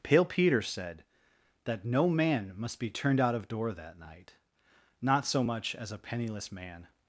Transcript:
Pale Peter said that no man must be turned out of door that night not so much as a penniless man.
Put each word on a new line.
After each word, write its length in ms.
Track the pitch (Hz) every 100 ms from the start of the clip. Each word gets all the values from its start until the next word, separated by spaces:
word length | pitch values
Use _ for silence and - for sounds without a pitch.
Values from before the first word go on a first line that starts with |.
Pale 220 | - 151
Peter 360 | 180 - 180 123
said 420 | - - 90 80 _ _ _ _ _ _
that 200 | - 110
no 220 | 120 123 175
man 460 | 160 160 135 95
must 240 | 92 117 -
be 100 | 117
turned 300 | - 143 135
out 160 | 123
of 120 | 120 98
door 240 | 110 113
that 280 | 92 80 85
night 340 | 80 80 - _ _ _ _ _ _ _
not 240 | 127 139
so 180 | - 139
much 320 | 117 113 -
as 180 | - 107
a 60 | 107
penniless 540 | - 120 117 104 -
man. 360 | 95 90 85 87 _